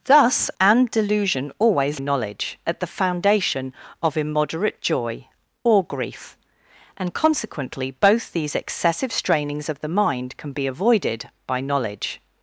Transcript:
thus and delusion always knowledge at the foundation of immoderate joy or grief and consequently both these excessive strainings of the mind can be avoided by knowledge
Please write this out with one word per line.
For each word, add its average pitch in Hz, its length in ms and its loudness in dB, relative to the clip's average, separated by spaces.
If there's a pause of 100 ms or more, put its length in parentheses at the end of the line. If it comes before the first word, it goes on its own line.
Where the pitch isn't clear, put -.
thus 262 440 4 (120)
and 226 280 4
delusion 202 680 0
always 147 400 2
knowledge 135 680 -4
at 170 140 -4
the 170 60 -2
foundation 180 840 0 (300)
of 160 140 0
immoderate 151 640 -2
joy 120 480 -4 (340)
or 214 220 4
grief - 520 -8 (600)
and - 180 -4
consequently 135 760 -2
both 214 400 2
these 151 220 -4
excessive - 580 -2
strainings 147 560 -2
of 143 120 -6
the 151 80 -4
mind 156 480 0
can 143 160 -8
be 135 140 -2
avoided 139 600 0 (180)
by 131 140 -2
knowledge 135 600 -4 (220)